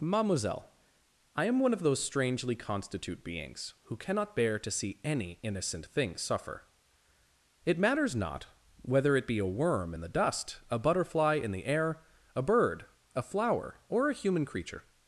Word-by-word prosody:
"Mademoiselle, 180 - +1 0.6
I - - +2
am 245 +4 +3
one 260 -2 +5
of 215 - -2
those 140 -3 +3
strangely 125 -3 0
constitute 100 -3 -6
beings 80 -7 -8
who 115 - -8
cannot 210 - -2
bear 110 -2 +2
to 110 - -7
see 100 0 -2
any 115 - -3
innocent 95 -6 -3
thing 80 - -1
suffer. - - -3 1.0
It 175 +1 +3
matters 270 +6 +4
not - - -4 0.3
whether 135 +2 +4
it 130 - +2
be 120 -3 0
a 100 - +1
worm 95 - 0
in 80 0 -9
the 85 - -9
dust, - - 0
a 120 - +1
butterfly 160 +1 +3
in 115 -8 -1
the 95 -1 -6
air, 160 +3 0 0.3
a 125 - +1
bird, 225 - +4 0.3
a - - +1
flower, - - -1
or 270 +6 +3
a - - +2
human 185 - +1
creature. 95 - -8
135 Hz, 165 wpm, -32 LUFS, 105-175 Hz, 1.0 s, one